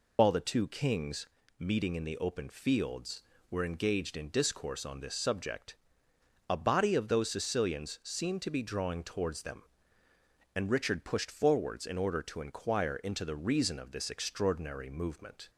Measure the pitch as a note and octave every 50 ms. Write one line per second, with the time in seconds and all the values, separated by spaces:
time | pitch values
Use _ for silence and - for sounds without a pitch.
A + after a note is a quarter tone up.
0 | _ _ _ - A2+ G#2 F2+ F2 - - - B2 G2+ - - - C#3+ C#3 A#2 F2
1 | D2+ D2 D2 - - _ _ _ _ _ _ _ F2 F2+ G#2+ A2 G2+ F2+ E2+ E2
2 | D#2+ D#2 D#2+ - E2+ A2+ - - C#2+ C#2 - - - B2+ C3+ A2+ D#2+ C2 B1+ B1+
3 | B1 - - - _ _ _ - _ _ - F2 F2+ E2+ E2+ D#2+ G#2+ G#2+ G#2+ F#2+
4 | E2+ - - D#2+ D2+ D2 - B2+ C#3+ - - - - D2 C2+ - - D2 C2+ C#2
5 | C2+ C2+ - - - B2+ A2+ F#2 - - G#1+ - _ - - _ _ _ _ _
6 | _ _ _ _ _ _ _ _ _ - F#2 E2+ F2+ A2+ C3 F3 G3+ G#3 F#3+ C#3
7 | G#2+ G#2+ A#2 A2+ A2+ - - G2+ - - - B2+ A2 F#2 D#2 D2 D2 - - -
8 | _ - - - E3 F3 F#3 F#3+ - F3+ D3+ C3+ A#2 G2+ G2+ G2+ F#2 F2+ E2+ E2+
9 | E2+ - - G2+ F2+ E2 D2+ - - - - G1+ - _ _ _ _ _ _ _
10 | _ _ _ _ _ _ _ _ _ _ _ F#2+ G2 G2 A#2+ C3+ - - G2+ E2
11 | _ - - G#2+ - - - - C#3+ D3+ D3+ A#2+ D#2 B1+ A#1 B1 - - F2+ F2+
12 | F#2+ G2 E2+ D#2+ - - - E2 D2 C#2+ - - - A#2 A2+ G#2 F2+ D2+ C#2 -
13 | - G2 G2+ - F#2 D#2 D2+ D2 D#2+ G#2 C#3+ D3+ C3 - D#2+ C2+ B1+ C2 C#2 -
14 | - - - - - - - - G2+ F#2+ F2+ D#2+ E2 D2 C#2 C#2 C2+ C2 C2+ D#2
15 | F2 E2+ D#2 - G2+ G2+ - - - - _